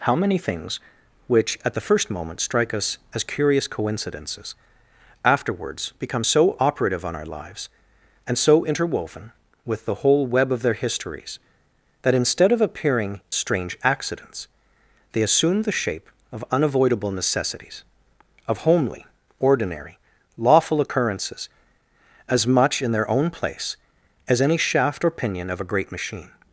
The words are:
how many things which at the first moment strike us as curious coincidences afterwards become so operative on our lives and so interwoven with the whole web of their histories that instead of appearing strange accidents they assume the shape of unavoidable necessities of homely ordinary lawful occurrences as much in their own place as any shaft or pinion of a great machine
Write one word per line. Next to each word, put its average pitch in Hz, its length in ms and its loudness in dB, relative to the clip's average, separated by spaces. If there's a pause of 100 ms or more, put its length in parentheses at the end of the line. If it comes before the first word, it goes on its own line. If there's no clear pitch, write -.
how 123 100 4
many 190 240 0
things 85 400 -6 (480)
which 113 360 2
at 120 120 -2
the - 120 -8
first 208 220 2
moment 82 320 -8
strike 117 320 -2
us 104 240 -6 (160)
as 113 100 -6
curious 143 440 0
coincidences - 880 -8 (680)
afterwards 90 760 0
become 120 260 -4
so 160 380 4
operative 95 440 0
on 85 120 -4
our 78 80 -10
lives 80 440 -12 (560)
and 123 140 -2
so 156 260 6
interwoven 117 680 -4 (320)
with 113 220 -4
the 104 80 0
whole 139 300 4
web 127 280 2
of 117 100 -2
their 117 160 2
histories - 640 -6 (600)
that 127 120 4
instead 180 380 4
of 226 80 2
appearing 117 580 0 (160)
strange 92 480 -2
accidents - 640 -4 (680)
they 113 80 0
assume 170 400 2
the 214 100 -2
shape - 380 -4 (240)
of 107 180 -10
unavoidable 127 600 2
necessities - 720 -6 (640)
of 110 120 -2
homely 156 460 2 (340)
ordinary 95 600 0 (400)
lawful 147 420 4
occurrences 117 680 -4 (800)
as 120 180 2
much 131 340 4
in 117 120 -2
their 110 180 0
own 143 180 2
place - 480 -8 (500)
as 123 140 2
any 151 160 4
shaft 147 480 0
or 165 60 4
pinion 92 400 -4
of 92 100 -4
a 90 100 -6
great 98 200 -2
machine 90 400 -10 (220)